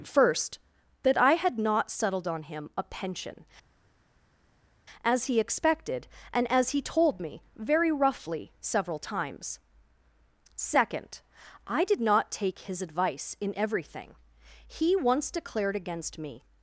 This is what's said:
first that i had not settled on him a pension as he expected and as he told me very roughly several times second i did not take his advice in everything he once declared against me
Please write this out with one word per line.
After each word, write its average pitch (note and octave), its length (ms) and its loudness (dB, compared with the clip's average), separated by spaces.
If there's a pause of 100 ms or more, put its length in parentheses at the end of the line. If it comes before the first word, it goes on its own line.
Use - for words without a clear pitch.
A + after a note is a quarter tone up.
first - 520 2 (440)
that C4 140 4
i C4+ 160 6
had E4 240 2
not G#3+ 320 0
settled F#3 380 -2
on E3 160 -4
him D3+ 340 -10
a E3+ 60 -4
pension - 640 -8 (1600)
as A#3+ 240 2
he A#3 140 2
expected G#3+ 680 0 (260)
and A#3+ 180 0
as B3+ 200 4
he C#4 120 0
told C#4+ 380 2
me - 220 -8 (140)
very D#4 340 2
roughly A#3+ 720 -2
several F3 380 -2
times D3+ 600 -6 (960)
second - 680 -2 (460)
i C4 180 0
did G4 160 0
not G#3+ 300 2
take - 300 -4
his F3+ 220 -8
advice D#3+ 580 -4
in G3+ 160 -4
everything G3+ 580 -4 (520)
he E4+ 300 2
once C4 340 2
declared G3+ 460 -4
against E3+ 420 -6
me D3 260 -10 (180)